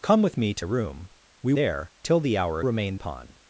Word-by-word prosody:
Come 215 +1 +6
with 190 - +2
me 105 -5 0
to - - -5
room; 95 - -4 0.3
we 130 +3 +2
there 145 0 0
till 165 +1 +5
the 125 -9 +1
hour 85 -3 -1
remain 105 -6 -1
upon." 65 -10 -10
110 Hz, 205 wpm, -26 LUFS, 90-140 Hz, 0.3 s, Come